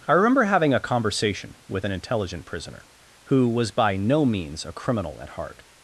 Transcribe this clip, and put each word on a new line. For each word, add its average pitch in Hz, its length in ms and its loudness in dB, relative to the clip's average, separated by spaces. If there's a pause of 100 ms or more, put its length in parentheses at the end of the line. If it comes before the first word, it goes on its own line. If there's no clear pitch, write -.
I 147 60 4
remember 226 320 4
having 170 280 4
a 113 60 4
conversation 107 760 -2 (120)
with 98 180 -4
an 101 80 -2
intelligent 92 540 -6
prisoner 69 400 -12 (380)
who 127 260 4
was 117 200 0
by 104 280 2
no 131 260 2
means 87 400 -2
a 85 80 -12
criminal 85 480 -4
at 65 100 -14
heart. - 320 -12 (220)